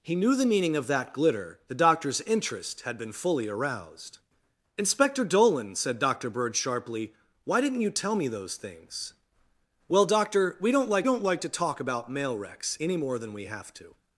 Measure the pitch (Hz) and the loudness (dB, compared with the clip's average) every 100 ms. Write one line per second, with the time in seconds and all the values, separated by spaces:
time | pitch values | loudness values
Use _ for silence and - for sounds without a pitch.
0 | - 175 220 262 254 202 175 151 127 139 | -2 2 2 4 4 4 4 0 2 0
1 | 123 131 160 110 85 - _ 131 165 160 | 0 2 2 2 -6 -14 _ 4 6 6
2 | 143 120 - 220 - 101 - - 123 117 | 0 -4 0 0 0 -6 -10 -8 -8 -8
3 | 110 104 175 151 107 104 139 117 82 78 | -10 -4 0 0 -2 -2 -4 -4 -10 -16
4 | - - _ _ _ _ _ - 208 - | -18 -20 _ _ _ _ _ -4 -2 2
5 | 277 277 202 196 233 147 101 92 139 117 | 2 2 2 6 6 4 -4 -6 -4 0
6 | 139 127 123 110 120 113 135 123 123 113 | 0 0 -4 -2 -2 -2 -2 -4 -4 -8
7 | 110 _ _ _ - 214 277 254 208 - | -8 _ _ _ -2 0 0 0 -2 -2
8 | 196 214 135 107 95 - 101 82 - - | -2 -2 -2 -4 -8 -10 -12 -14 -14 -12
9 | - _ _ _ _ _ _ _ _ 185 | -12 _ _ _ _ _ _ _ _ 4
10 | 185 214 208 202 185 - 208 269 247 202 | 6 4 4 2 0 0 2 2 4 2
11 | 254 247 196 170 156 - 170 139 131 123 | 2 2 0 0 -2 -2 -2 -2 -4 -4
12 | 117 139 139 110 95 - - - 160 180 | -4 -4 -4 -4 -8 -10 -10 -4 -4 -2
13 | 135 123 110 104 98 104 - - 85 _ | -2 -4 -6 -10 -10 -10 -12 -18 -20 _
14 | _ | _